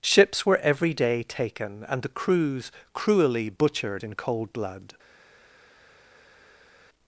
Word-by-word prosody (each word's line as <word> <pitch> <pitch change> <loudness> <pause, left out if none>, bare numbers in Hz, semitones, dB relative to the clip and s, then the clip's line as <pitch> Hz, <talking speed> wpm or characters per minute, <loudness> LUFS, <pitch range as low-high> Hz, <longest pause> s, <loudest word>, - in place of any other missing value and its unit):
Ships 200 +1 +6
were 190 -1 +6
every 150 +2 +2
day 120 0 +1
taken, 110 -2 -7
and 135 -2 -3
the - - -6
crews 150 -10 -1 0.2
cruelly 140 - +2
butchered 110 -3 -1
in 110 -2 -11
cold 115 -3 -5
blood. 95 -5 -9
120 Hz, 110 wpm, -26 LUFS, 110-150 Hz, 0.2 s, Ships